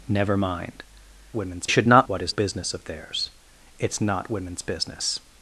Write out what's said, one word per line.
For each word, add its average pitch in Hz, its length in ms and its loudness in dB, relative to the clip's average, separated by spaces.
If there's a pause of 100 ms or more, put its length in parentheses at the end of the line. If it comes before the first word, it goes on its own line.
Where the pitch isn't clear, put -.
"Never 101 300 2
mind; 90 460 -2 (520)
women's 92 320 -6
should 117 200 4
not 123 220 8
what 92 140 -2
is 87 120 -6
business 95 440 -2
of - 120 -10
theirs. - 460 -8 (480)
It's - 220 -4
not 104 300 -2
women's 90 320 -6
business." - 580 -6 (200)